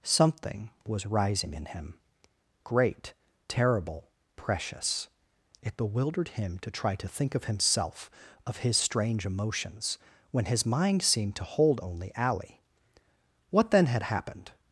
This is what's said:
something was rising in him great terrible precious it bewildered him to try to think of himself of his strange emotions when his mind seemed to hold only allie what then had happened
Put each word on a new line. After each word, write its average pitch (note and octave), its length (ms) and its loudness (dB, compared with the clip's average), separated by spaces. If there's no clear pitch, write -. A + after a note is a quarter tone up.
something A2 680 2
was G#2 200 -4
rising G2+ 480 0
in D#2+ 120 -8
him - 340 -12
great - 500 2
terrible G2+ 640 0
precious - 720 -4
it - 140 -8
bewildered C3 540 -2
him F#2 300 -4
to - 100 -10
try G2 260 -2
to F#2+ 120 -8
think - 260 -2
of C3 120 -2
himself - 640 -2
of - 120 -6
his A#2+ 200 0
strange A2 480 0
emotions G#2 720 -4
when A#2+ 140 2
his A2+ 220 0
mind F3 360 2
seemed G#2 340 2
to - 80 -6
hold D3+ 380 4
only F2+ 320 -8
allie A#2 460 -2
what A3 200 4
then F#3+ 160 8
had A#2+ 180 2
happened - 480 -4